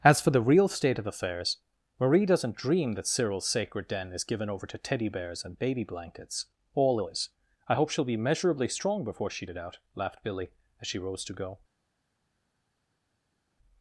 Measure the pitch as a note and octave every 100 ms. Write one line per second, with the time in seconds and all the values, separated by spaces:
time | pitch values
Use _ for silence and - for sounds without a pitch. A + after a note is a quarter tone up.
0 | D3 D3 - B2+ A2+ E3 G3 - C#3 A2+
1 | G#2 - F#2 F2 F2 - _ _ _ _
2 | C3 F3 G3+ F3 B2 G2+ B2+ F3+ C3+ F#2+
3 | - - A2+ G2 - A#2+ G2+ G#2+ F#2+ G2+
4 | F#2 F2+ - A2 G#2 G2 G2+ A2 - C#3
5 | G#2+ F#2 F2 E2+ F#2 E2+ B2+ B2+ G#2 F2
6 | E2+ - - - - _ _ - C3+ A#2
7 | F2 - - _ _ _ - A#2+ D3+ -
8 | B2+ A2 A#2+ D#3 F#3 D3 B2 - F#3+ G#3
9 | A2+ - G2+ - G2 F2 E2+ - _ F#2
10 | F#2+ - A2 F#2+ F2+ _ _ _ G#2+ G2+
11 | F#2 F#2+ - G2 F#2+ F#2+ _ _ _ _
12 | _ _ _ _ _ _ _ _ _ _
13 | _ _ _ _ _ _ _ _